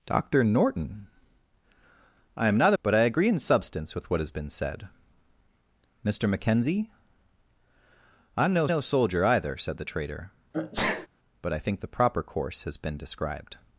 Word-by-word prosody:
"Doctor 140 -3 +2
Norton?" 105 - +1 1.3
"I 115 - +1
am 105 -1 +4
not 190 - +6
but 105 0 +2
I 110 - +7
agree 155 - +4
in 225 - +3
substance 80 - +1
with - - -9
what 85 - +1
has 80 -1 -3
been 75 -1 -8
said." - - -4 1.1
"Mister 105 +1 +2
Mackenzie?" 120 - +1 1.4
"I'm 190 - +3
no 165 -4 +3
no 165 -3 +1
soldier, 120 -9 +2
either," - - +2
said - - -5
the - - -9
trader, 75 -2 -7 1.1
"but 85 -3 -3
I 75 - -3
think 100 +1 -4
the 110 - -12
proper 120 0 +2
course - - -5
has - - -4
been 75 -2 -7
described. 80 - -8
110 Hz, 150 wpm, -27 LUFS, 90-135 Hz, 1.4 s, I